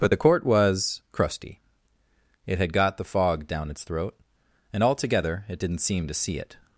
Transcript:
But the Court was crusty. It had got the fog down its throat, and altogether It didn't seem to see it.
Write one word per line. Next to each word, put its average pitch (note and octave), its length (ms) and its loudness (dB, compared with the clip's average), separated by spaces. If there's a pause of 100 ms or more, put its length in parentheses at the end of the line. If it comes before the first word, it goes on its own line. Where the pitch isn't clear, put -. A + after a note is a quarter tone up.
But G2+ 120 2
the G2 60 4
Court D#3+ 300 4
was G2+ 540 2 (100)
crusty. - 500 -4 (840)
It F#2 120 -2
had F2 140 0
got G2 260 2
the F#2+ 60 -6
fog E2+ 440 0
down D#2 200 -4
its D2 140 -10
throat, E2 320 -6 (580)
and G2+ 80 -2
altogether G#2+ 680 0
It F2+ 100 -10
didn't F2 200 -4
seem F2+ 280 -2
to D2 80 -8
see D#2 240 -6
it. - 180 -12 (200)